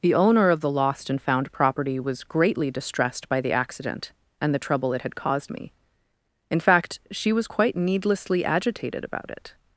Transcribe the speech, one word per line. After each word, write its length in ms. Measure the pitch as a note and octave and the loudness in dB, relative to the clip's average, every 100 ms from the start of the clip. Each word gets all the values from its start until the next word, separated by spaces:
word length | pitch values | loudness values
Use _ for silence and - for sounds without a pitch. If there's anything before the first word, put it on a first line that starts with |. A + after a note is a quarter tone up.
The 120 | F3+ | 4
owner 360 | E3 G3+ A3+ F#3+ | 4 6 6 4
of 120 | D#3+ | 4
the 80 | D3 | 0
lost 380 | C#3+ C3+ C#3 - | 2 0 0 -4
and 120 | C3+ | -2
found 300 | - C3 C3+ | 2 0 0
property 480 | - C3+ C3 C#3 C3 | 2 2 2 -4 -2
was 240 | C3 B2+ | -4 -6
greatly 480 | - D#3+ D#3+ - C#3+ | -4 2 2 2 -2
distressed 580 | C3 - - B2 - - | -4 -6 -2 -2 -2 -2
by 100 | C3 | -2
the 120 | B2+ | 0
accident 600 | A#2 B2+ - C#3 - - _ _ _ | 0 -2 -6 -8 -8 -10 _ _ _
and 140 | D3+ | -2
the 60 | C#3 | -2
trouble 340 | - C#3 C3 | 0 -2 0
it 100 | B2 | -4
had 120 | - | -6
caused 360 | - - C#3 - | -6 -4 -4 -4
me; 240 | - - _ _ _ _ _ _ _ _ | -12 -12 _ _ _ _ _ _ _ _
in 100 | E3+ | 0
fact 400 | G3+ F3 - - _ | 4 4 2 -16 _
she 200 | G3 G#3+ | -4 -2
was 160 | A3 | -2
quite 300 | A3+ - A3 | -2 0 0
needlessly 680 | - F3+ G3 G3+ G3+ - F3+ | 0 -2 0 0 -2 0 -2
agitated 580 | - D#3+ A#3+ - B2 - | 0 0 -2 -4 -8 -8
about 280 | - - - | -8 -8 -10
it. 240 | - - _ _ | -14 -16 _ _